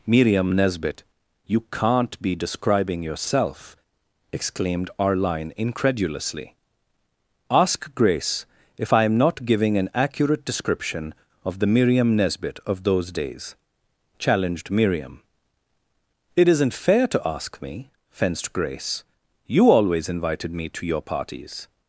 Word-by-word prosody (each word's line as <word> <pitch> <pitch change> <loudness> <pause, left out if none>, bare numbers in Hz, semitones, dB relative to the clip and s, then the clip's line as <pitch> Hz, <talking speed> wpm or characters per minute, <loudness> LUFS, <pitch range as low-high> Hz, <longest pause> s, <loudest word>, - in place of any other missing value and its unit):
"Miriam 110 -6 +4
Nesbit, 95 -3 0 0.4
you 115 +1 0
can't 120 +1 +1
be 95 -3 -1
describing 90 +1 -1
yourself!" 80 -2 -3 0.6
exclaimed 90 -1 -3
Arline 95 -5 0
incredulously. 115 - -2 1.0
"Ask - - +3
Grace - - +1 0.3
if - - +1
I 110 - +6
am 110 +1 +2
not 135 0 +2
giving 110 -3 +2
an 95 -1 0
accurate 145 +3 0
description 80 -1 -3 0.3
of 95 0 -5
the 105 - +1
Miriam 120 +1 +4
Nesbit 95 -6 -1
of 95 -2 -4
those 90 -3 0
days," - - -7 0.6
challenged 90 -3 0
Miriam. 95 -10 0 1.1
"It 175 0 +7
isn't 145 -7 +4
fair 220 +8 +4
to - - 0
ask - - -6
me," - - -11 0.2
fenced - - -3
Grace. - - -4 0.4
"You 245 - +7
always 85 -6 +4
invited 85 -1 -4
me 85 -1 -6
to - - -8
your 80 -2 -2
parties." - - -8
100 Hz, 120 wpm, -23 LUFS, 85-120 Hz, 1.1 s, It